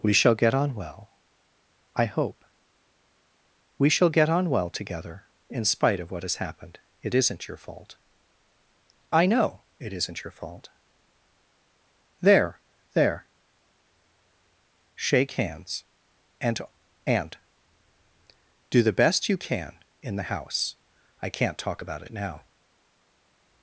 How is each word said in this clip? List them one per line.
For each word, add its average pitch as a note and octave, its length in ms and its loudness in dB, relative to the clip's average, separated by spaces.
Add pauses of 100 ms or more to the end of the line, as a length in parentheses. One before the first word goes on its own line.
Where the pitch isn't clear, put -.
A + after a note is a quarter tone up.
We G#2 100 4
shall A#2 220 6
get A2+ 200 2
on C#3 180 -2
well F2 460 -12 (760)
I A#2 100 2
hope - 380 -4 (1300)
we C#3 100 4
shall E3+ 220 4
get D#3 200 4
on F3 200 0
well F#2 220 0
together F2 540 -10 (220)
in A#2+ 180 -6
spite - 340 2
of F2 120 -8
what F2 100 -6
has F#2 140 -6
happened. E2+ 420 -10 (240)
It A2+ 140 -4
isn't B2+ 320 0
your D#2+ 100 -12
fault; - 400 -16 (1120)
I E3+ 160 4
know G#3 340 0 (180)
it G#2+ 140 -8
isn't F2 300 -6
your - 80 -10
fault. E2+ 380 -14 (1500)
There! D#3 420 4 (320)
there! A#2 340 2 (1700)
shake - 380 0
hands; D#2 500 -6 (560)
and A#2 200 0 (460)
and F#2 320 -2 (1300)
do B2 100 6
the G#2+ 160 2
best D3 320 2
you G3 80 2
can E2+ 460 -8 (180)
in A2+ 140 -6
the G2 160 -6
house - 460 -6 (440)
I G2 80 -6
can't F#2 300 -2
talk F#2 240 -6
about E2+ 220 -10
it - 100 -16
now." G2 300 -8 (1200)